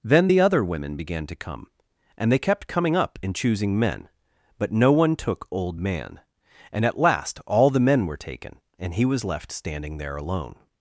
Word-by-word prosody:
Then 170 +6 +6
the 185 0 +6
other 185 - +5
women 75 -5 -5
began 80 0 -7
to - - -11
come, - - -12 0.5
and 110 +2 +1
they 130 - +5
kept 200 +6 -1
coming 170 -1 +1
up 185 - 0
and 95 -1 -4
choosing 105 -3 0
men, 115 -5 -1 0.5
but - - -3
no 125 +5 +5
one 160 +1 +4
took 115 -8 -5
Old 90 -2 -5
Man, 90 -4 -6 0.5
and - - -1
at - - 0
last - - +2
all 135 +3 +5
the 135 - +2
men 130 -3 +4
were 75 -4 -6
taken - - -13 0.2
and 90 -1 -7
he 120 +7 +2
was 130 -4 -1
left 90 -6 -6
standing 75 0 -8
there 70 -1 -8
alone. 75 -2 -6
105 Hz, 200 wpm, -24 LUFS, 85-135 Hz, 0.5 s, Then